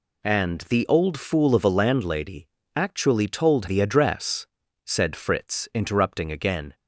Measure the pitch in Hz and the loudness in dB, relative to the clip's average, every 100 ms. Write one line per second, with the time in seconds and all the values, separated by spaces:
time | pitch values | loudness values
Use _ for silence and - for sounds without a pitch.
0 | _ _ 107 104 90 85 - 120 - 160 | _ _ -2 0 0 -4 -2 -2 2 2
1 | 190 151 - 160 147 117 101 95 110 135 | 2 -4 -2 2 4 4 4 2 2 0
2 | 90 78 78 80 - _ _ 147 190 - | -2 -6 -6 -12 -18 _ _ -6 -6 0
3 | 147 113 104 - 160 143 90 95 104 131 | 2 2 0 2 2 2 2 0 2 2
4 | 135 - - - - _ _ _ - - | 2 -2 -6 -8 -10 _ _ _ -6 -2
5 | 85 - - 82 - - - 117 101 101 | -2 -2 -2 -2 -2 -10 -6 -6 -2 0
6 | 95 - 80 78 98 87 73 - | 0 -2 -6 -4 -4 -4 -8 -16